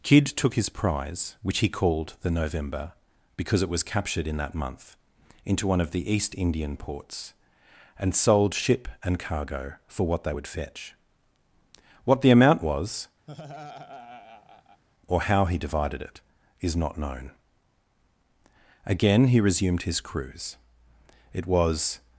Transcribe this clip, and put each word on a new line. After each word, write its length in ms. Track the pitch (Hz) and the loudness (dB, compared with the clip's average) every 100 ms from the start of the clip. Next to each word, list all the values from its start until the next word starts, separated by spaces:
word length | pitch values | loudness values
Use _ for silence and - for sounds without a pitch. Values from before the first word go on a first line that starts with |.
Kidd 220 | - 143 | 8 6
took 300 | 143 - 131 | 6 0 0
his 140 | 120 104 | 0 -4
prize, 680 | - 98 73 69 85 - - | -2 -2 -2 -6 -10 -12 -6
which 160 | 92 - | -4 0
he 100 | 101 | -2
called 460 | - 90 78 80 - | 2 0 2 -4 -6
the 100 | 90 | -2
November, 640 | 85 78 78 71 71 69 _ _ _ _ - | -2 -2 -4 -6 -8 -10 _ _ _ _ -10
because 240 | - 98 | -2 0
it 80 | 90 | 0
was 140 | 85 | -2
captured 440 | - 107 90 - 78 | -2 -4 -4 -4 -4
in 100 | 76 | -6
that 180 | 71 | -6
month, 400 | 80 65 65 - _ _ _ _ - | -6 -8 -10 -20 _ _ _ _ -16
into 240 | - 98 101 | -4 -2 2
one 140 | 92 | 0
of 100 | 82 | 0
the 180 | 92 90 | -4 -2
East 240 | 107 - - | -2 -2 -2
Indian 400 | 87 78 73 71 | -2 -2 -6 -8
ports, 580 | - 71 - - - _ _ _ _ - - - | -10 -12 -12 -16 -16 _ _ _ _ -20 -20 -4
and 180 | 98 - | -2 0
sold 380 | - 104 101 | 4 6 4
ship 340 | - - 123 - - | 0 0 0 -2 -8
and 160 | 92 90 | -4 -4
cargo 540 | - 78 67 69 69 - _ | -4 -6 -6 -8 -10 -14 _
for 220 | - 87 | -4 -2
what 160 | 85 | 0
they 80 | 82 | -2
would 180 | 73 - | -6 -8
fetch. 460 | 82 71 - - _ _ _ _ _ _ _ _ - _ - | -10 -10 -12 -18 _ _ _ _ _ _ _ _ -20 _ -8
What 180 | - 123 | 0 4
the 80 | 131 | 8
amount 320 | 120 135 160 | 8 8 6
was, 460 | 80 71 98 - - _ - 151 147 143 147 131 113 131 120 120 104 110 _ 110 _ 101 _ _ - | 0 -2 -4 -8 -14 _ -20 -18 -16 -16 -16 -18 -18 -20 -20 -20 -20 -20 _ -20 _ _ _ _ -4
or 160 | 87 | -2
how 240 | - 98 90 | 2 2 2
he 120 | 85 | 0
divided 420 | 73 76 73 69 | -2 -2 -2 -4
it, 200 | - - _ _ _ _ | -12 -16 _ _ _ _
is 160 | 90 82 | -2 -2
not 200 | 78 76 | -2 -4
known. 360 | 73 65 64 _ _ _ _ _ _ _ _ _ _ _ _ _ _ _ - | -8 -8 -14 _ _ _ _ _ _ _ _ _ _ _ _ _ _ _ -4
Again 420 | 95 107 104 131 | 2 4 6 6
he 120 | 120 | 6
resumed 420 | 101 90 92 87 | 4 2 2 0
his 180 | - 78 | -2 -6
cruise. 560 | - - 65 82 - - _ _ _ _ - _ _ | -6 -8 -8 -14 -16 -16 _ _ _ _ -20 _ _
It 140 | 95 87 | -8 2
was 520 | 90 85 78 - - _ | 4 4 0 -4 -8 _